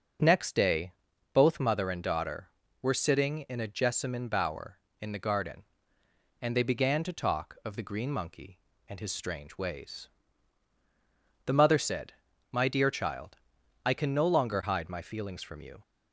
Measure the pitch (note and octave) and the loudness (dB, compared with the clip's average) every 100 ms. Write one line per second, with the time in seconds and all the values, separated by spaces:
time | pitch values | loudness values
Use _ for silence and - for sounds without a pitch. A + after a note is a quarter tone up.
0 | _ - D#3 F#3 - - F#2+ D#2+ F2+ _ | _ 2 4 4 2 2 4 2 -2 _
1 | _ _ _ - D3+ - B2+ G#2+ F#2+ F2+ | _ _ _ 6 6 4 0 2 0 -2
2 | F#2 E2 E2 D2 - _ _ _ B2+ C#3 | 0 0 -2 -6 -12 _ _ _ -2 0
3 | - C3+ C#3 D#3 C#3+ B2 A2 - B2+ - | 2 2 2 -4 -6 -6 -6 0 0 0
4 | C3 B2 A#2+ G#2 E2 D#2 G1+ - _ _ | -4 -4 -2 0 0 -2 -12 -16 _ _
5 | G#2+ G2+ G#2+ G#2 F2 - - _ _ _ | -8 -4 0 0 -2 -10 -18 _ _ _
6 | _ _ _ _ A#2+ A#2+ A#2+ A#2+ C3 D3 | _ _ _ _ -2 0 2 2 2 0
7 | E3 - G#2+ D#2 - - A2 G2+ G2 G#2 | -2 -2 -2 -2 -6 -10 -8 -8 -6 -4
8 | C3 C3 E2+ - - - _ _ _ G#2 | -2 -4 -6 -10 -18 -18 _ _ _ -8
9 | G#2 - F2+ D#2 D2 - F#2 C#2+ - - | -6 -6 -6 -6 -8 -6 -4 -4 -12 -16
10 | - _ _ _ _ _ _ _ _ _ | -16 _ _ _ _ _ _ _ _ _
11 | _ _ _ _ - C#3 D3+ D#3 - F2+ | _ _ _ _ 0 6 6 6 2 -4
12 | - _ _ _ _ A#2+ C3+ C#3 C3+ - | -6 _ _ _ _ -2 0 2 2 2
13 | F2 C2 D#2 - _ _ _ _ B2+ C3+ | -4 -4 -12 -20 _ _ _ _ -2 0
14 | C#3+ C#3+ E3+ E3+ A#2+ G2+ G2+ F#2 E2 F2 | 0 2 4 4 2 -2 0 -2 -2 -8
15 | - A2 G2+ F2+ - D#2 C2+ C2 _ _ | -8 -6 -6 -8 -10 -12 -12 -16 _ _
16 | _ | _